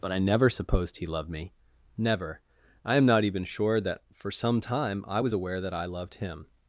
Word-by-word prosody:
But 95 - -4
I 95 - 0
never 105 +7 +5
supposed 90 -6 -1
he - - -6
loved 80 -1 -5
me, 85 +2 -9 0.4
never. 110 -8 -1 0.4
I 115 - +2
am 140 -1 +7
not 115 -4 +7
even 100 -2 0
sure 105 +4 +1
that, 100 - -4
for 100 - -9
some 115 +3 +1
time, 110 -4 -2
I 100 +3 -2
was 120 -1 +1
aware 95 -2 -2
that 95 -1 -5
I 85 0 -3
loved 90 +1 -8
him. 80 -6 -9
95 Hz, 215 wpm, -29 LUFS, 90-110 Hz, 0.4 s, am